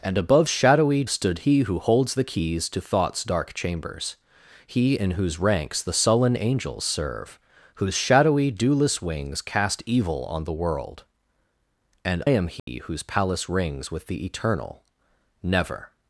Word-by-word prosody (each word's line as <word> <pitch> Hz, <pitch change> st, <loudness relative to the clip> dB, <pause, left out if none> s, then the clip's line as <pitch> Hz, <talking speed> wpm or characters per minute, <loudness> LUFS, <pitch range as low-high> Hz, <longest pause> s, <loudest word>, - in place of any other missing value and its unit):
And 95 Hz, 0 st, -2 dB
above 140 Hz, -, +5 dB
shadowy 140 Hz, +1 st, +5 dB
stood 95 Hz, -5 st, -1 dB
he 145 Hz, +5 st, +4 dB
who 95 Hz, -10 st, -1 dB
holds 120 Hz, +4 st, +3 dB
the 130 Hz, 0 st, 0 dB
keys 85 Hz, -9 st, -3 dB
to -, -, -4 dB
thought's -, -, -1 dB
dark -, -, -3 dB
chambers, 85 Hz, -3 st, -6 dB, 0.5 s
he 130 Hz, +2 st, +1 dB
in 95 Hz, -2 st, -1 dB
whose 90 Hz, -3 st, -3 dB
ranks 95 Hz, -, 0 dB
the -, -, -6 dB
sullen 120 Hz, +2 st, +4 dB
angels 120 Hz, +1 st, -3 dB
serve, -, -, -4 dB, 0.4 s
whose 95 Hz, -2 st, -2 dB
shadowy 140 Hz, +1 st, +5 dB
dewless 140 Hz, +7 st, +2 dB
wings 75 Hz, -5 st, -5 dB
cast 100 Hz, -3 st, -1 dB
evil 110 Hz, -, -1 dB
on 80 Hz, +1 st, -6 dB
the 85 Hz, -, -6 dB
world. 85 Hz, +1 st, -5 dB, 1.0 s
And 90 Hz, -1 st, -1 dB
am 105 Hz, -11 st, +2 dB
he 60 Hz, -6 st, -12 dB
whose -, -, -7 dB
palace 95 Hz, -3 st, -2 dB
rings 85 Hz, -7 st, -3 dB
with -, -, -9 dB
the -, -, -7 dB
eternal -, -, -4 dB, 0.6 s
Never!" 90 Hz, -1 st, -2 dB
100 Hz, 150 wpm, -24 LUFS, 85-130 Hz, 1.0 s, above